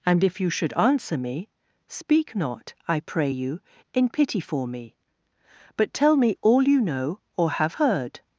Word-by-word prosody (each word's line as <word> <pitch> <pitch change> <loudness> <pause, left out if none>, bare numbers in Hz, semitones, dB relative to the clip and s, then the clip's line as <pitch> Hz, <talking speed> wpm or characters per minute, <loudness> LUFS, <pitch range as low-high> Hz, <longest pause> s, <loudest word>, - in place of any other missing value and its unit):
And 180 0 +4
if 190 +1 +1
you 185 -2 0
should 165 -2 -2
answer 245 - +2
me, 130 - -6 0.4
speak 310 -5 0
not, 145 - -5
I 165 -2 +1
pray 150 -1 -2
you, 135 +3 -4 0.3
in 255 -1 +3
pity 275 -5 0
for 145 -6 -4
me, 120 -2 -10 0.8
but 215 - 0
tell 300 +2 +5
me 235 -7 +3
all 245 +5 +5
you 280 0 +4
know 150 - -3 0.2
or 170 -2 +1
have 155 +1 -1
heard. 195 - -1
180 Hz, 170 wpm, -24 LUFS, -, 0.8 s, tell